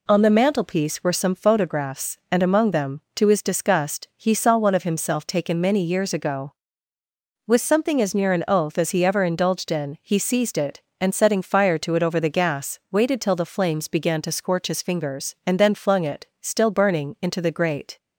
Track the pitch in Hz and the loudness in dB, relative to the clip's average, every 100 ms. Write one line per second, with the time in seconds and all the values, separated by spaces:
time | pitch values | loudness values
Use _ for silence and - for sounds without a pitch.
0 | - 208 214 214 269 285 185 165 151 - | 4 4 6 6 4 0 -2 -2 -2 -2
1 | 180 175 185 185 208 220 170 151 139 131 | -2 0 -2 2 2 2 0 -2 -6 -8
2 | - - _ 180 180 196 226 165 139 143 | -10 -12 _ 0 2 2 2 0 -4 -8
3 | _ - 208 208 - 185 - 180 147 - | _ 0 2 4 0 -2 0 0 0 -8
4 | - _ 226 214 240 226 208 185 175 160 | -14 _ -2 2 2 4 2 0 -2 -4
5 | - 151 - 180 165 170 180 208 165 185 | -2 -4 -2 -4 -2 -2 0 0 0 -2
6 | 190 165 151 135 139 _ _ _ _ _ | -2 -4 -4 -6 -10 _ _ _ _ _
7 | _ _ _ _ - 233 - 311 320 285 | _ _ _ _ 0 2 4 0 2 0
8 | 196 202 196 175 - 196 151 - 165 180 | 0 0 0 0 0 0 0 -2 -2 2
9 | 180 202 180 165 180 185 - 160 143 147 | 2 2 0 0 0 -2 -4 -4 -6 -12
10 | - 202 - 247 233 - 143 - _ _ | -2 -2 0 -2 -2 -2 -4 -8 _ _
11 | 190 - 214 196 - 196 196 160 - 165 | -4 2 2 2 0 2 2 0 -2 0
12 | 165 165 156 180 175 143 - - _ 196 | 0 0 -2 0 -2 -4 -8 -12 _ -2
13 | 254 254 - 175 165 - 185 156 - 165 | 0 0 -2 -2 -2 -2 -2 -2 -4 -2
14 | 170 160 165 - - 180 - 160 - 175 | -2 -2 -4 -6 -4 -4 -2 -6 -4 -4
15 | 147 135 - - - 180 208 202 - 196 | -4 -6 -10 -6 -2 4 4 2 0 0
16 | 156 - - _ - - 226 196 202 165 | 0 -6 -14 _ -6 0 2 2 2 0
17 | 143 - 180 180 170 156 165 147 - - | -4 -6 -4 -2 -2 0 -2 -2 -10 -20
18 | _ | _